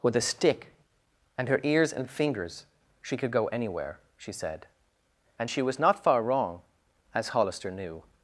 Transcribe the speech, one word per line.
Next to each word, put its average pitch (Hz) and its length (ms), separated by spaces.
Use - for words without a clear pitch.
With 120 140
a 120 60
stick - 520
and 127 100
her 139 160
ears 151 300
and 131 160
fingers 117 560
she - 160
could 123 140
go 113 160
anywhere, 90 520
she - 140
said; 80 360
and 117 100
she 143 140
was 131 180
not 175 240
far 131 180
wrong, 110 380
as 113 160
Hollister 98 420
knew. 87 300